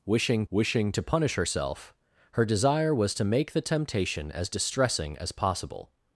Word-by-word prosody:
Wishing 110 +1 +2
wishing 105 +1 +1
to - - -1
punish 155 -4 +1
herself, 85 -6 -3 0.4
her 115 - +3
desire 140 +8 +3
was 100 -5 +2
to 105 +1 -1
make 125 +10 +1
the 160 - 0
temptation 110 - -2
as 85 +5 -5
distressing 100 - 0
as - - -6
possible. - - -4
110 Hz, 155 wpm, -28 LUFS, 95-140 Hz, 0.4 s, her